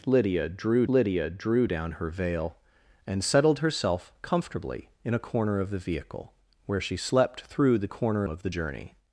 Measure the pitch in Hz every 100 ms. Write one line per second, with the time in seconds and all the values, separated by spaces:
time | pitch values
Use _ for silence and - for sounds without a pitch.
0 | - 127 101 90 78 92 110 120 113 127
1 | 104 90 78 92 110 120 113 82 82 78
2 | 82 87 90 85 82 - _ _ _ _
3 | - 98 - 135 156 143 160 - 98 90
4 | - _ - 175 - 87 73 64 - _
5 | 120 117 - 120 107 101 98 98 90 78
6 | - - - _ _ _ - 98 - 90
7 | - 127 123 - - - 135 117 98 -
8 | 117 107 98 82 95 90 78 64 - _
9 | _